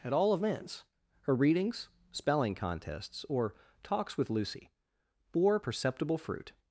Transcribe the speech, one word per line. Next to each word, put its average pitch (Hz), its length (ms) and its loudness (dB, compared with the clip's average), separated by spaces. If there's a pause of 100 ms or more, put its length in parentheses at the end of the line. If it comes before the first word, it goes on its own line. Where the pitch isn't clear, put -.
At 123 100 -2
all 190 200 4
events, 190 520 -2 (380)
her 135 120 4
readings, 165 540 2 (220)
spelling 135 440 2
contests, - 680 -6
or 120 280 -2 (300)
talks 208 340 -4
with 135 120 0
Lucy 107 400 -2 (640)
bore 202 280 2
perceptible 151 640 -2
fruit. - 340 -8 (180)